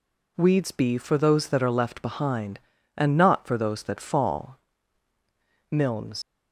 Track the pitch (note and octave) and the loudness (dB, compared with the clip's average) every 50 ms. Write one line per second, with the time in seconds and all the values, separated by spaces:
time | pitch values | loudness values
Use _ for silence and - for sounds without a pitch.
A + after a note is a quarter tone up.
0 | _ _ _ _ _ _ _ - E3+ F#3 F#3 F#3+ E3+ - - - C3 B2 A#2+ A#2+ | _ _ _ _ _ _ _ 2 4 4 4 4 0 -2 -2 0 0 0 0 -4
1 | - - D#3 C#3 D3+ D#3 D3+ D3+ D3 - - C3 B2+ B2 A#2+ B2 A#2+ A#2 - - | -2 -2 0 2 4 4 4 2 2 0 0 0 0 2 2 0 -2 -2 -4 -8
2 | - A#2 - - D3 C#3 B2+ A2+ G#2+ G2+ G2+ - _ _ _ _ _ _ _ - | -8 -8 -6 -4 -2 -2 -2 -2 -4 -6 -10 -12 _ _ _ _ _ _ _ -2
3 | D3 D3 C#3+ D#3 F3+ G3 D#3 - _ - B2+ A2 A2+ G#2+ G#2+ - - - G#2 - | 0 2 4 4 4 4 4 2 _ -6 -2 -2 -2 -2 -2 -4 -6 -8 -8 -8
4 | - - - D3 B2+ G2 D2 D2+ - - C3 _ _ _ _ _ _ _ _ _ | -6 -2 -2 0 0 0 -2 -4 -8 -12 -18 _ _ _ _ _ _ _ _ _
5 | _ _ _ _ _ _ _ _ _ _ _ _ _ _ D3+ D3+ C#3+ B2+ A2+ G#2+ | _ _ _ _ _ _ _ _ _ _ _ _ _ _ -2 0 0 0 -2 -6
6 | A2 A2 G#2+ - - _ _ _ _ _ | -8 -10 -12 -14 -14 _ _ _ _ _